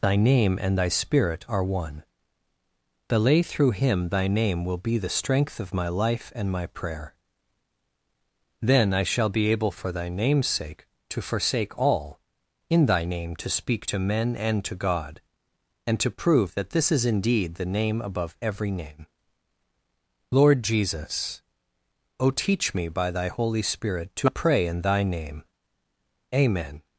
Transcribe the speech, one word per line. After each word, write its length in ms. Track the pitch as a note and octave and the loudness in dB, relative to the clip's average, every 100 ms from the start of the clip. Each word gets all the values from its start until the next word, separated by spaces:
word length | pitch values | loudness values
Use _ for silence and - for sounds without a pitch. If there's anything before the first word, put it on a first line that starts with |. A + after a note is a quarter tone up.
Thy 140 | G2+ | 2
Name 420 | G2+ A2 C3+ G2+ F#2+ | 4 4 4 4 2
and 200 | F#2+ F#2+ | 0 2
Thy 80 | F2+ | 0
Spirit 580 | - - D3 F2+ E2 - | -2 0 0 0 -2 -4
are 160 | G#2 | -2
one; 400 | F#2 F#2+ D#2+ D2+ - _ _ _ _ _ _ _ _ _ _ | -2 -2 -4 -10 -16 _ _ _ _ _ _ _ _ _ _
the 100 | A2+ | 2
lay 240 | A2+ D#3+ | 4 2
through 260 | F3 - C#3 | 0 2 2
Him 400 | F#2+ C3+ F#2 F2 | 2 0 0 0
Thy 180 | F#2+ F#2+ | 0 0
Name 380 | G#2 A2+ F2 | 2 2 0
will 140 | F2+ F2+ | -2 -4
be 180 | A2+ A#2 | -2 -2
the 120 | A2+ | -2
strength 500 | - - C3+ D3 - | -4 0 0 0 -4
of 160 | G2 | -4
my 140 | F#2 F2 | -2 -2
life 420 | F2+ A2+ A#2 - | 0 0 -2 -6
and 180 | A#2+ G2 | -6 -2
my 140 | F#2 | -2
prayer. 480 | F2 - F2 D#2 D2 _ _ _ _ _ _ _ _ _ _ _ _ _ _ _ | -4 -6 -8 -6 -10 _ _ _ _ _ _ _ _ _ _ _ _ _ _ _
Then 320 | G#2+ C3 G2+ | 2 4 4
I 80 | F#2+ | 2
shall 260 | F#2+ - A2 | 0 0 0
be 220 | A2 G#2+ | 2 0
able 180 | A2 G#2+ | 2 0
for 220 | - F#2+ | -2 -6
Thy 180 | F2 F2 | -4 -6
Name's 380 | F2+ A#2+ D3 B2+ | -2 2 2 0
sake 400 | - D2+ D#2+ _ _ _ | -4 -6 -12 _ _ _
to 120 | - | -10
forsake 560 | - A2 - B2 G#2 - | -4 -4 -2 -2 -4 -2
all, 420 | C3+ F#2+ D2 - _ _ _ _ _ | 0 0 -4 -16 _ _ _ _ _
in 200 | E3+ C3 | 4 6
Thy 180 | F2+ | 4
Name 300 | E2+ F2 E2+ | 0 -4 -6
to 140 | E2 - | -8 -6
speak 360 | - - A2+ | -6 -2 -4
to 140 | - G2 | -2 -2
men 380 | F#2+ A2 A#2+ A#2 | 0 0 -2 -2
and 260 | A2 A2 | 0 -2
to 100 | - | -2
God, 460 | F#2 G2 E2+ D#2 D2+ _ _ _ _ _ _ | -4 -2 -2 -4 -14 _ _ _ _ _ _
and 140 | - A2+ | -4 0
to 100 | B2 | -2
prove 460 | - E3+ D3 F#2 | 0 4 4 4
that 140 | - G2 | -2 -2
this 240 | E3+ - | 0 2
is 100 | D3 | 2
indeed 520 | A#2 G#2 G#2+ A#2+ E2+ | 2 2 2 2 0
the 100 | E2+ | -4
Name 340 | F2+ G2+ A2 A2 | -2 0 0 -2
above 380 | G#2+ F#2 E2+ _ | -4 -4 -6 _
every 300 | A2+ G2+ G#2 | -6 -2 -4
name. 340 | F#2 D2+ D2 D2+ _ _ _ _ _ _ _ _ _ _ _ _ | -4 -6 -14 -20 _ _ _ _ _ _ _ _ _ _ _ _
Lord 320 | B2+ D3 C#3 | 6 6 6
Jesus! 800 | G#2+ A2 F#2+ D#2+ D2+ - - - _ _ _ _ _ _ _ - | 2 0 0 -4 -6 -8 -8 -12 _ _ _ _ _ _ _ 0
O 100 | C3 | 0
teach 420 | C3 - G3 - | 0 0 0 0
me 140 | F#2 E2+ | -2 -2
by 240 | E2+ F2+ | -2 -2
Thy 160 | F2+ F2+ | 0 -4
Holy 340 | - A#2 A2 | -2 0 0
Spirit 540 | G#2 - G#2+ F2+ E2+ | -2 -4 -4 -4 -6
to 160 | - C3+ | 0 0
pray 340 | - E3+ B2 | 2 2 4
in 160 | F2 F2 | 2 0
Thy 220 | G2 G2+ | 0 2
Name. 400 | G2 E2+ D2 D2 - _ _ _ _ _ _ _ _ | 2 -2 -6 -12 -16 _ _ _ _ _ _ _ _
Amen. 500 | C3+ C3 F#2 C#2+ D2 _ | 2 2 2 -2 -10 _